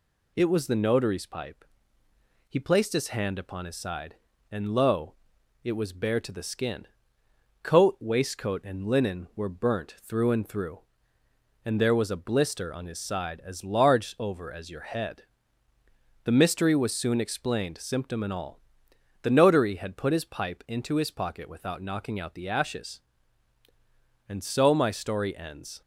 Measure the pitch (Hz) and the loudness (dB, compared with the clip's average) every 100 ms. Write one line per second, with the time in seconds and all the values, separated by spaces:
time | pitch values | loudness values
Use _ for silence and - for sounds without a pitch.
0 | _ _ _ - 175 175 135 113 107 127 | _ _ _ 0 2 2 0 2 4 4
1 | 120 92 - 82 73 - _ _ _ _ | 4 -2 -6 -10 -12 -16 _ _ _ _
2 | _ _ _ _ _ 135 - 180 214 165 | _ _ _ _ _ -6 2 2 2 -2
3 | - 113 101 95 - 92 87 - 92 80 | -2 -2 -2 -4 -8 -10 -10 -10 -8 -8
4 | 78 - _ _ _ 104 104 113 135 92 | -10 -18 _ _ _ -6 -2 2 4 2
5 | 78 _ _ _ _ _ 123 110 104 90 | -4 _ _ _ _ _ -6 -4 -6 -4
6 | 110 117 - 90 - - 127 92 - _ | -2 -2 -4 -10 -10 -6 -6 -6 -12 _
7 | _ _ _ _ _ _ - 160 196 - | _ _ _ _ _ _ 4 6 6 2
8 | 110 117 135 - 120 95 101 95 98 135 | -2 0 0 -2 -4 -4 -6 -6 0 2
9 | 117 90 85 - 104 90 120 104 76 - | 2 -2 -10 -6 -6 -2 0 0 -4 -18
10 | - 110 120 117 101 104 87 - _ _ | -6 0 2 2 -2 -6 -6 -10 _ _
11 | _ _ _ _ _ _ 117 110 113 117 | _ _ _ _ _ _ -4 2 4 4
12 | 104 92 95 123 151 - 87 76 87 82 | 2 -4 0 0 0 -2 -8 -8 -10 -10
13 | - 98 90 85 95 90 95 107 139 127 | -6 -4 -4 -8 -12 -12 -4 4 6 6
14 | - - 107 87 82 85 85 80 - 113 | 0 -6 -6 -6 -10 -12 -12 -14 -8 -6
15 | 107 - _ _ _ _ _ _ _ _ | -6 -8 _ _ _ _ _ _ _ _
16 | _ _ - 120 139 - 165 151 117 - | _ _ 2 6 6 4 2 2 0 -2
17 | 123 120 110 - 127 117 90 80 - 131 | -2 -2 -2 -6 -2 -2 -4 -8 -6 -6
18 | 131 120 101 92 71 - _ _ _ _ | -4 -6 -4 -6 -8 -14 _ _ _ _
19 | _ _ 117 131 185 160 110 95 98 - | _ _ 4 8 10 8 2 -2 -10 -4
20 | 135 160 - - 92 90 - 117 - 151 | -2 -2 -4 -6 -6 -6 -8 -8 -2 -2
21 | 151 - 90 85 - 80 95 85 95 101 | -2 -4 -6 -6 -14 -10 -8 -8 -6 -6
22 | - 104 82 - 90 117 151 - - - | -4 -6 -6 -10 -4 -2 -2 -6 -12 -16
23 | _ _ _ _ _ _ _ _ _ _ | _ _ _ _ _ _ _ _ _ _
24 | _ _ - 101 - - 135 151 120 104 | _ _ -10 -8 -4 4 4 6 2 -2
25 | - 104 101 - 82 71 - - | -4 -2 -4 -6 -14 -14 -16 -18